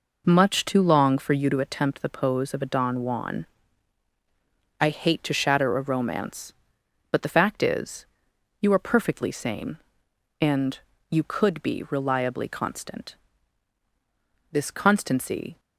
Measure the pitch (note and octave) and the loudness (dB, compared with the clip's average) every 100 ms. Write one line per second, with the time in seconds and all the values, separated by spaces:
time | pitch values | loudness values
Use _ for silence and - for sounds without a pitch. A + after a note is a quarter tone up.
0 | _ _ - F3 G3 - - G3 F3+ D3+ | _ _ 4 6 6 2 2 2 6 6
1 | C#3 C3+ - C#3+ C#3 C#3 C#3 - C#3 - | 6 2 0 0 2 0 -4 -2 -2 -2
2 | - - C3+ B2+ C#3 C#3 C#3 C3+ B2+ B2 | -8 -2 -2 0 -4 -6 -4 -2 -2 -2
3 | B2 A#2+ G1+ G1+ D#3+ _ _ _ _ _ | -4 -4 -6 -8 -10 _ _ _ _ _
4 | _ _ _ _ _ _ _ _ D#3 - | _ _ _ _ _ _ _ _ -2 2
5 | E3 E3 - D3 - C#3 C3 B2 C3+ C3 | 0 0 -2 -2 2 2 2 -2 -2 -2
6 | A#2+ D#2 - - - _ _ _ _ _ | -2 -4 -8 -12 -18 _ _ _ _ _
7 | _ - D#3 E3 G3+ - C3 - - - | _ -4 2 2 2 0 -2 -2 -6 -14
8 | - _ _ _ _ _ G3+ G3 - A#3 | -20 _ _ _ _ _ 2 2 2 0
9 | - - - - B2 G#2 - D#3 _ _ | 2 -4 -6 -4 -8 -6 -8 -12 _ _
10 | _ _ _ _ D3+ C#3 C3+ - _ _ | _ _ _ _ 0 2 0 -4 _ _
11 | _ D#3+ D3+ - G#3 D#3 - G#2 - C#3+ | _ -2 -2 0 0 0 -6 -6 -6 -4
12 | C3+ C3 B2+ B2+ A2+ - - - - - | 0 0 -2 -4 -8 -6 -8 -8 -12 -14
13 | - - _ _ _ _ _ _ _ _ | -16 -20 _ _ _ _ _ _ _ _
14 | _ _ _ _ _ D3 - - G3 G#3 | _ _ _ _ _ -4 -4 0 2 2
15 | - C3 - - - E3+ _ | 0 -4 -2 -8 -8 -16 _